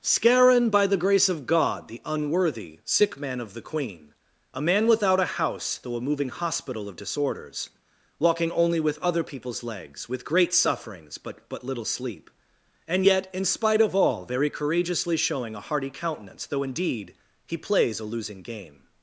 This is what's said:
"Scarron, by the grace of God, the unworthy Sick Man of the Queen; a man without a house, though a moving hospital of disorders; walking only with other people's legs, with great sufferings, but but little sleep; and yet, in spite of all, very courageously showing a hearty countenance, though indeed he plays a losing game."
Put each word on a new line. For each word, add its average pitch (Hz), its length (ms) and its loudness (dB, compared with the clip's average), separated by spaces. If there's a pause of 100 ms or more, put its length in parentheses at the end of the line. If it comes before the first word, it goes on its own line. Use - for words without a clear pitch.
"Scarron, 247 680 4
by 202 160 4
the 190 100 2
grace 196 320 2
of 156 160 -2
God, 113 420 2
the - 180 -10
unworthy 151 800 -2
Sick - 340 2
Man 135 220 -4
of 107 140 -8
the 107 80 -8
Queen; 95 540 -6 (360)
a 135 100 -6
man 190 260 2
without 202 320 4
a 170 180 -2
house, 117 400 -2
though 120 180 -6
a 117 60 -2
moving 135 280 0
hospital 117 600 -6
of 92 60 -12
disorders; 98 760 -4 (480)
walking 165 360 2
only 170 260 2
with 151 180 0
other 170 260 0
people's 123 380 -8
legs, 101 480 -8
with 123 160 -6
great 175 300 2
sufferings, 101 640 -2
but - 300 -12
but 127 140 -8
little 120 220 -4
sleep; 110 460 -6 (560)
and 185 180 2
yet, 190 300 6
in 190 100 -2
spite 214 380 2
of 196 120 4
all, 143 300 4
very 127 260 0
courageously 165 680 0
showing 127 360 -2
a 107 140 -10
hearty 139 240 -2
countenance, 113 540 -6
though 139 180 -2
indeed 131 520 -4 (300)
he 170 120 -6
plays 147 420 2
a 110 60 -6
losing 104 360 -6
game." 87 440 -12 (180)